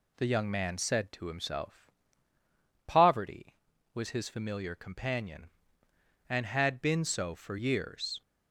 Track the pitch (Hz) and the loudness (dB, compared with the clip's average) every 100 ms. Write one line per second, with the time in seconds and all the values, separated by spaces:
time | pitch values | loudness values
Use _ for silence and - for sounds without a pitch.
0 | _ - 123 120 107 101 92 87 - 117 | _ -4 2 2 2 0 0 -2 0 0
1 | 101 - 87 85 - 71 - - _ _ | -2 -8 -8 -6 -6 -6 -6 -12 _ _
2 | _ _ _ _ _ _ _ _ - 160 | _ _ _ _ _ _ _ _ 2 8
3 | 175 120 101 - - _ _ _ _ 117 | 8 6 -4 -10 -16 _ _ _ _ -6
4 | 113 123 - 117 107 101 92 87 - 92 | -4 -4 -4 -6 -4 -4 -6 -8 -10 -6
5 | 131 123 101 76 82 _ _ _ _ _ | -4 -2 -4 -12 -16 _ _ _ _ _
6 | _ _ _ 123 110 131 139 127 151 160 | _ _ _ -4 0 2 2 2 2 2
7 | 160 - 90 80 - 101 123 120 82 - | 0 -2 -4 -6 -8 -2 0 0 -2 -6
8 | - - _ _ _ | -6 -6 _ _ _